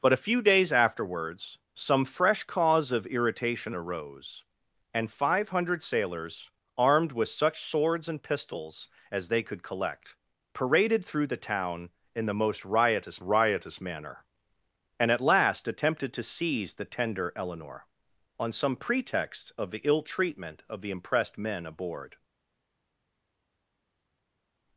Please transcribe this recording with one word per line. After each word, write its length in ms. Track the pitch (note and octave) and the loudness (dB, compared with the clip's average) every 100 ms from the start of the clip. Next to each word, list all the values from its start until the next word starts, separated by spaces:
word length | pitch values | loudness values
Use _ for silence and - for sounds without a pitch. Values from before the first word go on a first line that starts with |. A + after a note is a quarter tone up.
But 120 | B2+ | 6
a 120 | C3 | 4
few 180 | - B3 | 2 2
days 300 | G#3 F#3+ F3+ | 6 6 6
afterwards 840 | B2+ A#2 - G2 F2 E2 F2+ - - _ | 4 4 2 -4 -4 -6 -8 -14 -16 _
some 320 | - - C3+ B2+ | -10 2 2 2
fresh 380 | - F3+ G#3 | 2 2 2
cause 480 | - F#3+ E3 D#3+ C3+ | -2 0 4 4 2
of 140 | A#2+ F#2+ | -4 -2
irritation 680 | B2+ A#2 - A#2+ A#2 - | 0 0 0 -4 -4 -6
arose, 720 | F2+ E2+ E2+ D2 C#2 - - _ _ _ _ _ | -6 -4 -6 -8 -14 -16 -18 _ _ _ _ _
and 180 | A#2 A2 | -4 -4
five 380 | - C#3+ F#3 G#3 | 0 2 2 0
hundred 340 | F#3 F3 F3 | -2 -2 -4
sailors, 680 | - A#2+ F#2+ E2+ E2 - - _ _ - | 0 0 0 -4 -8 -12 -18 _ _ 2
armed 340 | B2+ D3 E3 | 6 6 4
with 160 | A#2+ A2 | 0 -2
such 340 | - D#3 - | 2 2 2
swords 460 | - D#3 D#3 E3 D#3+ | -4 0 2 0 -4
and 160 | D#3 | -8
pistols 640 | - D3 - E2+ D#2 - - _ _ | -4 -4 -4 -8 -10 -12 -18 _ _
as 160 | G2+ F2 | -6 0
they 140 | A#2 | -2
could 200 | A2 F2+ | 0 -10
collect, 540 | - F#2+ F2+ C#2+ - - _ _ _ | -8 -4 -4 -4 -18 -20 _ _ _
paraded 500 | - B2+ D#3+ G#3+ A3+ | -4 4 4 4 2
through 240 | F3+ D3+ C#3+ | 0 -2 0
the 100 | A#2 | -2
town 520 | - G2+ F2+ E2+ F2 _ _ A#2 | -2 -2 -2 -4 -8 _ _ -4
in 100 | A2 | -2
the 80 | |
most 320 | G#2 A2 G2+ G2 | 2 2 0 0
riotous 560 | A2 A#2 G#2+ F#2+ - | 4 4 2 -2 -10
riotous 600 | F2+ G#2+ A2 F#2+ E2 - | 2 4 4 2 -4 -8
manner, 440 | F#2 D#2 D2 - _ _ _ _ _ _ _ _ | -8 -8 -10 -16 _ _ _ _ _ _ _ _
and 120 | A#2 | 2
at 100 | A#2+ | 4
last 460 | C3 F#3 B2 F#2+ - | 4 4 4 0 -6
attempted 460 | A2+ D3+ D#3+ C3 | -2 -2 0 -6
to 100 | - | -4
seize 520 | - - E3+ B2+ F#2+ | -4 -2 -2 -2 -4
the 100 | - | -8
tender 480 | G2 - A#2 F#2+ F2 | -10 -4 -4 -2 -4
Eleanor, 520 | - F2+ E2+ D2 C2 - _ _ _ _ - | -4 -6 -8 -12 -16 -18 _ _ _ _ -6
on 140 | A#2 | -4
some 240 | - C#3 B2+ | 0 -2 -2
pretext 760 | - B3+ - G2 D#2 - - - | -2 -4 0 -2 -2 -8 -12 -6
of 120 | G2 | -6
the 100 | - | -2
ill 200 | D3 D#3 | 2 2
treatment 600 | D3+ - F#3 - E2+ D#2 _ | 0 -2 -2 -2 -12 -12 _
of 120 | G#2+ | -8
the 100 | G2+ | -6
impressed 480 | F#2 - B2 G#2+ - | -6 0 2 2 -4
men 260 | G#2+ F#2+ | -4 -4
aboard. 540 | E2 D#2 F2+ D#2 C#2 - _ _ _ _ _ _ _ _ _ _ _ _ _ _ _ _ _ _ _ _ _ _ _ _ _ | -6 -6 -6 -6 -10 -18 _ _ _ _ _ _ _ _ _ _ _ _ _ _ _ _ _ _ _ _ _ _ _ _ _